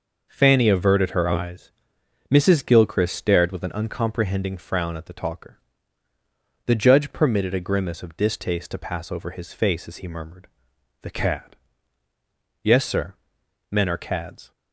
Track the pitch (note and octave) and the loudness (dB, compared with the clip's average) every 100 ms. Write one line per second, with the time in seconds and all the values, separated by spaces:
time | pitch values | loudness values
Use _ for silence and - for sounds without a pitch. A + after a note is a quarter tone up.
0 | _ _ _ - C3+ C3+ A#2 F#2+ F#2+ G2 | _ _ _ 2 4 6 4 4 4 2
1 | F#2+ F#2 F2 F2 F2 F2+ _ _ _ _ | 2 0 0 -2 -4 -10 _ _ _ _
2 | _ _ _ C#3+ E3 D#3+ - A#2 G#2+ - | _ _ _ 2 4 2 6 6 6 0
3 | F2 - - F#2+ F2 F2+ F2+ G#2 G#2+ - | -2 -2 2 4 2 -2 -6 -6 -8 -4
4 | A2+ A2+ G2+ G2 F#2+ F#2+ - F#2 E2+ E2 | -4 -2 -2 -2 -4 -8 -6 -4 -2 -6
5 | - - E2 E2 - _ _ _ _ _ | -10 -8 -8 -8 -18 _ _ _ _ _
6 | _ _ _ _ _ _ - A#2 B2+ C#3 | _ _ _ _ _ _ -2 2 6 4
7 | C#3+ - D3 G#2 F#2+ F#2 F#2 G2 F2+ E2+ | 2 -2 0 0 -2 -4 -2 -2 -2 -6
8 | F2 - G#2+ - - E2+ - F#2+ - F2 | -12 -2 -2 -2 -4 -4 -6 -10 -8 -8
9 | - E2+ F2+ F2 E2+ - G#2 E2+ - - | -6 -8 -8 -10 -14 -2 -2 -2 -6 -12
10 | F2+ E2 D#2+ F2 _ _ _ _ _ _ | -12 -10 -12 -16 _ _ _ _ _ _
11 | G2+ - F#2+ D2 - _ _ _ _ _ | -12 -4 -2 -2 -10 _ _ _ _ _
12 | _ _ _ _ _ _ G#2 B2 - F#2 | _ _ _ _ _ _ 2 2 2 -4
13 | D#2+ - _ _ _ _ _ G#2 F#2+ F2 | -6 -14 _ _ _ _ _ -2 -2 -4
14 | - F2+ E2+ G2+ - _ _ | -6 -8 -8 -18 -20 _ _